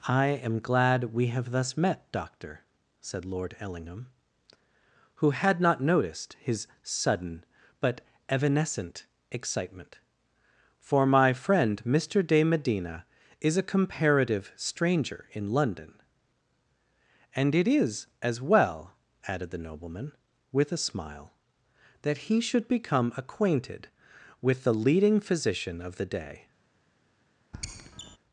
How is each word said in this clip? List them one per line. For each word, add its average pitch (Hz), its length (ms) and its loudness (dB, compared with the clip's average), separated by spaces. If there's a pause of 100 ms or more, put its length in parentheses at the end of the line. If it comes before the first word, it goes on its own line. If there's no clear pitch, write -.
"I 135 200 4
am 123 320 -2
glad 127 540 2
we 120 140 0
have 120 240 -4
thus 127 260 -2
met, 175 340 -2
doctor," 82 500 -8 (400)
said 90 220 -8
Lord 92 360 -6
Ellingham, 92 500 -10 (1040)
who 156 140 2
had 175 320 0
not 170 200 2
noticed 135 580 -2
his 113 260 -4 (160)
sudden, 87 640 -4 (360)
but 127 220 -2 (280)
evanescent 139 800 -2 (220)
excitement; 95 680 -8 (840)
"for 139 260 2
my 135 280 6
friend 127 520 2
Mister 160 380 2
de 156 220 4
Medina 104 600 0 (360)
is 156 160 2
a 185 120 -2
comparative 143 840 2
stranger - 800 -2
in 104 180 -6
London, 104 480 -2 (1400)
and 139 180 2
it 175 140 2
is 220 400 0 (160)
as 120 180 -2
well," 127 540 2 (300)
added 90 260 -6
the 90 60 -8
nobleman, 82 560 -10 (400)
with 143 180 0
a 170 60 -4
smile, 76 560 -8 (680)
"that 147 260 -4
he 220 100 4
should 233 300 0
become 139 480 2
acquainted 147 720 -2 (520)
with 127 220 0
the 117 120 4
leading 190 440 4
physician 107 640 -2
of 90 160 -10
the 101 80 -4
day." 78 400 -8 (1900)